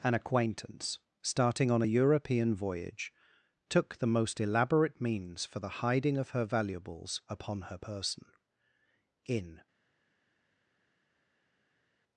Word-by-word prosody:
An 125 -2 +3
acquaintance, 115 -1 -1 0.2
starting 125 +1 +3
on 120 -1 +4
a 110 -1 +2
European 125 -3 +4
voyage, 95 -3 -6 0.5
took 175 -1 +2
the 125 - -1
most 115 -1 +2
elaborate 125 +9 +3
means 95 -7 -3
for - - -9
the 100 0 -8
hiding 135 +4 +3
of 135 -1 -2
her 120 -3 0
valuables 95 -7 -3
upon 105 -3 -7
her 95 -2 -11
person. 100 +1 -5 1.0
In 95 -10 -4
115 Hz, 110 wpm, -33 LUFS, 100-125 Hz, 1.0 s, on